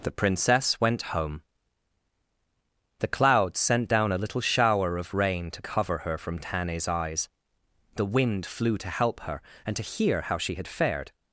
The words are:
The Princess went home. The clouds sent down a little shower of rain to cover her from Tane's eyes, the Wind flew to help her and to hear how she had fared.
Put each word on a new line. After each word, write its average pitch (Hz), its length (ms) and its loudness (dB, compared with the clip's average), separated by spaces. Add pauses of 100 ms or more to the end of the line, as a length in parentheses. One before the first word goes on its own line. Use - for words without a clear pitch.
The - 80 -2
Princess 113 680 2
went 113 220 2 (100)
home. 78 300 -2 (1600)
The - 80 -2
clouds 117 520 4
sent 120 280 2
down 107 240 2
a 92 60 2
little 107 240 -4
shower 101 560 2
of 87 160 -6
rain 92 380 0
to - 100 -14
cover 90 400 -2
her 80 180 -2
from 85 220 -6
Tane's 85 480 -4
eyes, 82 420 -2 (680)
the 104 100 0
Wind 107 420 0
flew 113 300 0
to - 120 -6
help - 320 -2
her 73 200 -6 (260)
and 107 80 -2
to 107 80 -4
hear 123 380 0
how 85 160 -2
she 87 180 -4
had 90 140 -8
fared. 85 420 -2 (220)